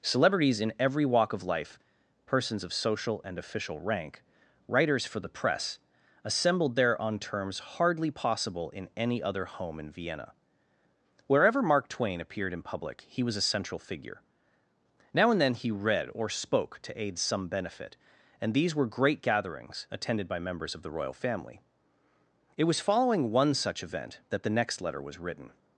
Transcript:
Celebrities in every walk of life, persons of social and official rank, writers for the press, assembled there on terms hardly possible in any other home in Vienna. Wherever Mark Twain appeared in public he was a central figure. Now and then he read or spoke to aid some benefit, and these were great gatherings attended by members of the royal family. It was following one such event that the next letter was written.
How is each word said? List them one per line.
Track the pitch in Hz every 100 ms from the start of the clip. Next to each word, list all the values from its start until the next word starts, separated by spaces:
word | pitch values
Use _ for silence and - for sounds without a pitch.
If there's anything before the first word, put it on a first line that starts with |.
Celebrities | - 127 170 190 143 107
in | 110 -
every | 135 143
walk | 143 120 107
of | 104
life, | 90 82 76 - _ _ _ _
persons | - 131 - 107
of | 90
social | - 113 107 - 107
and | 98 87
official | - 110 - 78
rank, | 90 104 76 - _ _ _ _ -
writers | 123 156 131
for | - 107
the | -
press, | - 113 73 - - _ _ _ _
assembled | 107 - 175 180 151
there | 120 123 110
on | 110 104
terms | - 104 98 95 - -
hardly | 175 165 160
possible | 143 120 113 110 87 80
in | 95 92 -
any | 117 120
other | 85 98
home | 90 - 87 78
in | 76
Vienna. | 87 85 78 52 _ _ _ _ _ _ _ _ _ -
Wherever | 139 196 262
Mark | 196 143 -
Twain | - 113 87
appeared | 85 - 95
in | 85
public | - 87 78 - -
he | -
was | 120
a | 104
central | - 104 95 85
figure. | - 85 - - _ _ _ _ _ _ _ _ _
Now | 151 226
and | 214
then | 135
he | 120 120
read | 101 107 95 64
or | - 110
spoke | - - 123 - -
to | - -
aid | 104 85
some | - 104 90
benefit, | 98 87 - 62 - _ _ _ _
and | 107
these | 117 170
were | 151 123
great | 120 139 151
gatherings | 123 107 95 71 58 - -
attended | - - 110 92
by | 87
members | 90 85 80 85
of |
the | 80
royal | 78 67
family. | 65 127 104 58 - _ _ _ _ _ _ _ _ _ -
It |
was | 165 160
following | - 214 254 208 120
one | 117 147
such | 135 - -
event | 87 87 60 - _
that | 101
the | 107
next | 110 113 -
letter | 87 69
was | 71 73
written. | 85 71 64 _ _